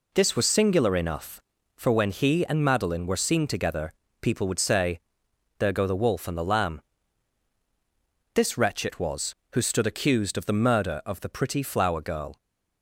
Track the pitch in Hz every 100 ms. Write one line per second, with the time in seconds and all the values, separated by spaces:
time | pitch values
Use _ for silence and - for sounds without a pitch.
0 | _ - 190 - - - 214 180 110 90
1 | 85 73 - - _ _ _ _ 131 110
2 | 101 92 139 165 - 156 147 127 92 85
3 | 87 92 - 165 151 98 87 80 80 _
4 | _ _ 123 110 95 92 - 104 87 85
5 | _ _ _ _ _ _ 104 95 95 95
6 | 117 92 - 85 85 110 92 78 _ _
7 | _ _ _ _ _ _ _ _ _ _
8 | _ _ _ - 233 - 107 - - -
9 | 85 71 - - _ 131 - - 107 -
10 | 151 123 101 - 90 104 123 117 92 76
11 | - 95 - - 135 143 135 113 92 82
12 | 78 80 69 - _ _ _ _